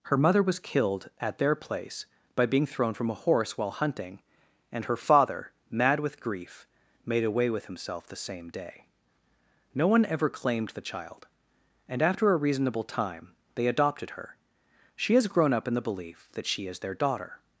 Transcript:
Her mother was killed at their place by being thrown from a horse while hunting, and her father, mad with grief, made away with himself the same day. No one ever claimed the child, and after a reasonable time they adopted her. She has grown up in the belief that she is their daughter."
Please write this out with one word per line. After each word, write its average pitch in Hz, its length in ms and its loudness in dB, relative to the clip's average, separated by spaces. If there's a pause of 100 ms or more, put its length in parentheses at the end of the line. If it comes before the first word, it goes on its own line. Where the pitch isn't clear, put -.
Her 143 140 0
mother 185 260 4
was 180 160 0
killed 98 500 0 (100)
at 110 180 -4
their 143 180 2
place - 500 -10 (300)
by 123 100 4
being 135 200 2
thrown 117 280 -2
from 113 160 -2
a 104 120 -6
horse 127 360 0
while 104 140 -4
hunting, 101 500 -6 (500)
and 117 140 -6
her 120 120 -2
father, 127 560 4 (160)
mad 127 300 2
with 147 220 -6
grief, 95 460 -8 (380)
made 117 180 0
away 113 260 2
with 110 160 -4
himself 87 420 -10
the - 80 -12
same 87 340 -10
day. - 380 -14 (880)
No 147 140 2
one 226 180 6
ever 156 240 0
claimed 113 400 -2
the - 120 -10
child, - 460 -10 (600)
and 127 140 -4
after 185 300 2
a 180 60 4
reasonable 135 460 0
time 92 520 -6 (200)
they 120 120 0
adopted 143 440 0
her. - 260 -14 (580)
She - 200 0
has 247 120 4
grown 156 260 4
up 113 140 0
in 117 60 0
the 120 80 2
belief 92 520 -8
that - 140 -6
she 98 200 -4
is 90 120 -8
their 95 160 -6
daughter." 110 460 -4 (200)